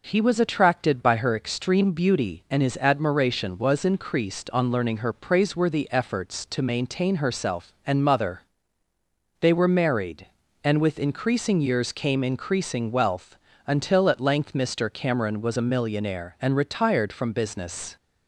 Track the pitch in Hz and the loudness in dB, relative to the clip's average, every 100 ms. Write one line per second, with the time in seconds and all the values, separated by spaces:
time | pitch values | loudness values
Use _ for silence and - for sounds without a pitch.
0 | - 208 226 220 226 - 185 175 160 131 | -2 0 2 2 0 4 4 6 0 2
1 | 123 113 127 110 - - - 185 196 156 | 2 2 0 -2 -4 -6 0 2 2 2
2 | 180 180 104 82 _ 139 131 - 139 143 | 2 2 0 -4 _ 0 0 2 0 2
3 | 151 143 127 - 101 90 127 143 185 190 | 0 2 0 0 -6 -2 0 0 0 -2
4 | - 151 101 - - 123 127 120 120 110 | -2 -4 -4 -8 -4 -2 0 0 -2 -2
5 | 120 - - 180 202 170 175 151 - 127 | -4 -6 0 2 2 0 0 0 0 -2
6 | - 101 90 - - - 131 120 123 - | -2 -6 -6 -10 -8 -4 -2 -2 -4 -2
7 | 180 190 139 - 104 87 - _ - 139 | -2 0 -2 -2 -4 -6 -10 _ -2 0
8 | 143 131 98 87 _ _ _ _ _ _ | 2 2 0 -6 _ _ _ _ _ _
9 | _ _ _ _ 170 170 180 180 165 117 | _ _ _ _ 2 4 4 4 2 0
10 | 90 78 - _ _ _ 143 151 156 - | -4 -10 -18 _ _ _ 2 4 2 2
11 | 143 - 226 240 - 185 135 123 120 - | -4 -2 -2 0 2 2 2 0 -2 -4
12 | 147 135 131 131 - 190 - 127 117 123 | -2 0 0 -4 -2 -2 -2 -4 -2 0
13 | 110 92 - - _ _ - 143 - 190 | 0 -2 -10 -20 _ _ -2 -2 2 4
14 | 190 131 135 147 143 139 127 - 113 - | 4 2 0 0 -2 -4 -4 -2 -6 -4
15 | 135 123 107 107 117 117 120 127 117 104 | -2 0 0 -2 -2 -2 0 0 -2 -4
16 | 104 92 85 _ 131 135 143 - 226 165 | -4 -6 -10 _ -2 0 -2 -2 0 2
17 | 104 - 120 110 110 - 87 - - - | -2 -4 -4 -2 -4 -6 -10 -10 -14 -16
18 | _ _ | _ _